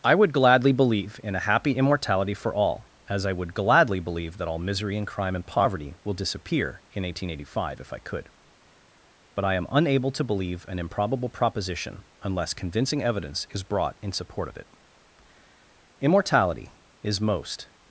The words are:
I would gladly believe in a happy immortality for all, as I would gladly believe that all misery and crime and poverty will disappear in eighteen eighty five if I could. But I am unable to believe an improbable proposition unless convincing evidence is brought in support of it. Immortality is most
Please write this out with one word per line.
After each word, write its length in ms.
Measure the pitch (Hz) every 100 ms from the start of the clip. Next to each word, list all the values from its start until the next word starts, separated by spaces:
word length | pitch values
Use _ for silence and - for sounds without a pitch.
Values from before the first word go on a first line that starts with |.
I 120 | -
would 180 | 175 196
gladly 380 | 139 127 127 135
believe 480 | 131 131 107 98 -
in 120 | 107
a 100 | 98
happy 280 | - 110 151
immortality 600 | 127 135 143 - 95 98
for 180 | 101 113
all, 360 | 104 98 69 - _ -
as 160 | 101
I 100 | 95
would 200 | 92 87
gladly 460 | 107 101 147 139 95
believe 400 | 87 85 82 87
that 80 | 82
all 100 | 82
misery 400 | 90 98 104 104
and 80 |
crime 300 | 104 - 95
and 100 | 92
poverty 480 | - - 101 92 71 85
will 120 | 101
disappear 640 | 92 95 - - 156 76 - _
in 140 | 104
eighteen 240 | 92 85 92
eighty 300 | 76 73 117
five 200 | 82 67
if 140 | 67
I 60 | -
could. 300 | - 87 - _ _ _ _ _ _ _ _ _ _
But 100 | -
I 80 | 98
am 140 | 92 -
unable 400 | 143 160 135 131
to 140 | -
believe 420 | 123 101 92 87 -
an 120 | 92
improbable 500 | 87 - 107 127 123
proposition 760 | - 117 110 92 85 - - - _
unless 320 | 101 92 80
convincing 480 | - 90 101 135 147
evidence 420 | 113 104 78 73 -
is 100 | 101
brought 340 | 92 101 76 -
in 100 | 101
support 380 | - 87 - 78
of 80 | -
it. 80 | - - _ _ _ _ _ - _ _ _ _ _ _
Immortality 720 | 139 196 190 139 92 65 - - _ _
is 180 | 107 104
most 460 | 107 90 - - - _ _